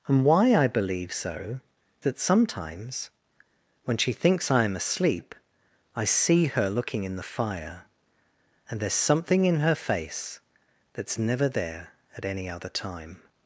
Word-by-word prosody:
And 135 Hz, -1 st, +4 dB
why 195 Hz, -, +7 dB
I 135 Hz, -, +5 dB
believe 95 Hz, -5 st, -3 dB
so 115 Hz, +7 st, -6 dB, 0.4 s
that 140 Hz, -3 st, -2 dB
sometimes, 130 Hz, -, 0 dB, 0.8 s
when 120 Hz, -, -1 dB
she 120 Hz, +3 st, +2 dB
thinks 175 Hz, +5 st, +2 dB
I 125 Hz, -3 st, +5 dB
am 100 Hz, -3 st, -3 dB
asleep, 90 Hz, -, -1 dB, 0.6 s
I -, -, -2 dB
see 170 Hz, 0 st, +5 dB
her 130 Hz, -9 st, 0 dB
looking 110 Hz, 0 st, -3 dB
in 95 Hz, 0 st, -6 dB
the 95 Hz, -, -8 dB
fire, 90 Hz, -6 st, -6 dB, 0.8 s
and 110 Hz, -, -6 dB
there's 100 Hz, -2 st, -2 dB
something 170 Hz, +5 st, +3 dB
in 170 Hz, -4 st, +3 dB
her 160 Hz, +1 st, +3 dB
face 95 Hz, -, -5 dB, 0.5 s
that's -, -, -5 dB
never 125 Hz, +5 st, +1 dB
there 85 Hz, -9 st, -5 dB, 0.3 s
at -, -, -8 dB
any 95 Hz, -1 st, -5 dB
other 90 Hz, +1 st, -9 dB
time. 90 Hz, -2 st, -8 dB
110 Hz, 145 wpm, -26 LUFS, 95-150 Hz, 0.8 s, why